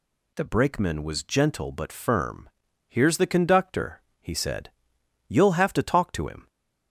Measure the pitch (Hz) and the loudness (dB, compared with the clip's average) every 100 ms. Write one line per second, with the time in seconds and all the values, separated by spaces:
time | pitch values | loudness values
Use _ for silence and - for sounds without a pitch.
0 | _ _ _ - - 104 139 - 95 76 | _ _ _ -10 -2 0 0 0 -2 -2
1 | 76 76 - 135 151 - 67 69 78 - | -6 -8 -2 0 0 0 -10 -8 -10 -6
2 | - 107 62 - - _ _ _ _ 117 | 0 0 0 -8 -20 _ _ _ _ 2
3 | 147 160 185 175 170 185 - - 64 - | 2 2 0 2 4 2 2 -6 -6 -10
4 | _ _ - 82 - 55 - _ _ _ | _ _ -10 -6 -4 -6 -10 _ _ _
5 | _ _ _ 110 202 170 190 - - 175 | _ _ _ 4 4 4 0 0 2 0
6 | 175 - 73 - _ _ _ _ _ | 0 -6 -8 -10 _ _ _ _ _